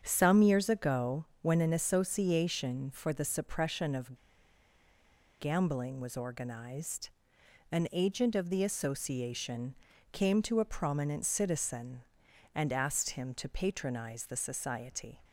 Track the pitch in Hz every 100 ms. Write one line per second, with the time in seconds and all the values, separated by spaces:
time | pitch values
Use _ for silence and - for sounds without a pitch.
0 | - - 180 208 208 202 196 220 151 131
1 | 120 139 160 - 165 165 160 165 - 185
2 | 185 - 185 165 170 - 131 127 135 -
3 | 160 143 147 - - - 160 - 160 135
4 | 123 123 _ _ _ _ _ _ _ _
5 | _ _ _ _ 147 170 180 135 127 131
6 | 123 131 123 123 123 117 117 135 165 -
7 | - _ _ _ - - _ 170 170 175
8 | 190 196 240 214 175 190 196 - 139 139
9 | - 127 123 120 - 120 123 - - -
10 | _ - 190 208 - 226 214 - 151 147
11 | 143 151 - - 202 156 - 120 120 123
12 | - _ _ - - 151 151 127 135 -
13 | - - 131 123 - - 190 - 135 123
14 | 113 117 - 123 - 131 139 120 120 -
15 | - - -